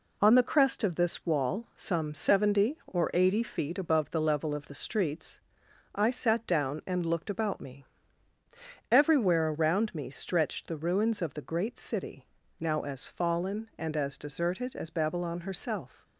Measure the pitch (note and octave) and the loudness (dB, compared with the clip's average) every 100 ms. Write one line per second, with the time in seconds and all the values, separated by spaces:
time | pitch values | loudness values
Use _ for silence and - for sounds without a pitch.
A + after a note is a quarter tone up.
0 | _ _ G#3 B3 B3 D4+ C4+ - G3 E3+ | _ _ 4 6 4 2 2 2 -2 2
1 | F3 - - D3+ C3 F#3+ A#3 - - E3+ | 0 0 -2 2 2 -2 -6 -14 -2 -2
2 | D3+ D3+ - G3 G#3 G3+ A3 D#4 - F3+ | -2 -2 2 4 4 4 2 0 -4 0
3 | E3 F3+ F#3 G#3 A#3 - D3 E3+ E3 D#3+ | 2 4 2 2 -2 -4 -4 -4 0 0
4 | D3 E3 D#3 D3 D#3 D3 - - - A3 | 2 0 0 0 -2 -4 -6 -12 -4 -2
5 | E3 D3+ - - _ _ _ - _ - | -2 -2 -12 -16 _ _ _ -20 _ -2
6 | A3 B3 A#3 A3+ - D#3+ C3+ D3+ - F3+ | 0 0 0 0 0 0 0 -4 -2 -2
7 | E3 E3 - F#3+ G#3+ - C#3 C3+ C3 _ | 0 -2 -2 -2 -2 -4 -10 -12 -20 _
8 | _ _ _ _ _ - - - _ B3 | _ _ _ _ _ -20 -20 -20 _ 4
9 | D4 D4+ G3+ E3 D#3+ D3+ D#3 F#3 A3 D#3+ | 6 4 4 4 2 2 2 2 0 -2
10 | C3 - - F3 D3 - - D#3 E3 F#3+ | -6 -8 -2 0 0 -2 -8 -4 0 0
11 | A3 A3 D#3+ - - E3 A3 - - G3+ | 0 0 -4 -4 -4 -4 -4 -6 -6 -4
12 | B2 - _ _ _ _ E3 D#3 C#3+ C3+ | -4 -12 _ _ _ _ -2 -2 -2 -6
13 | - - E3+ E3+ F#3 G#3+ A3 - D#3+ D3 | -10 -2 0 0 -2 -4 -8 -6 -4 -2
14 | C#3 - D3+ - E3+ F#3 B3+ - E3 E3+ | -2 -4 -10 -2 -2 -2 -6 -6 -6 -2
15 | D#3 F3 F3 F3 E3+ F#3+ - G#3 C3 - | -2 -2 -4 -6 -6 -8 -6 -6 -8 -18
16 | _ | _